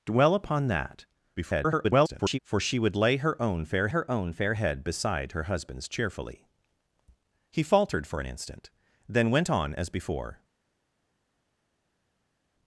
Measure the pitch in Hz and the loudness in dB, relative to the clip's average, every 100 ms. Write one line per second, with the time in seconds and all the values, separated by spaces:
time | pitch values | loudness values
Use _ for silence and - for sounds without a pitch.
0 | - 113 147 196 - 147 139 85 65 - | 2 4 6 4 0 -2 0 0 -2 -12
1 | - _ _ - 82 80 151 160 104 131 | -20 _ _ -8 -2 0 2 2 4 4
2 | 156 - 98 135 _ 104 - 127 110 101 | 4 2 0 0 _ -2 0 2 2 4
3 | 110 131 156 - 117 87 78 95 104 165 | 4 4 0 0 0 0 0 0 0 -2
4 | - 123 87 82 101 107 98 69 78 82 | -2 -2 -2 -2 -2 0 0 -2 -4 -2
5 | 113 80 67 - 78 92 - 65 - - | -2 -2 -4 -6 -4 -4 -4 -12 -10 -4
6 | 110 - 60 64 _ _ _ _ _ _ | -4 -6 -12 -14 _ _ _ _ _ _
7 | _ _ _ _ _ - 151 - 101 85 | _ _ _ _ _ -4 4 4 4 -2
8 | 71 78 65 64 - - - _ _ _ | -4 -6 -6 -10 -12 -14 -20 _ _ _
9 | - 113 113 135 175 120 73 71 87 92 | -2 2 4 2 2 0 -2 -4 -6 -6
10 | - 73 58 - _ _ _ _ _ _ | -6 -6 -6 -14 _ _ _ _ _ _
11 | _ _ _ _ _ _ _ _ _ _ | _ _ _ _ _ _ _ _ _ _
12 | _ _ _ _ _ _ | _ _ _ _ _ _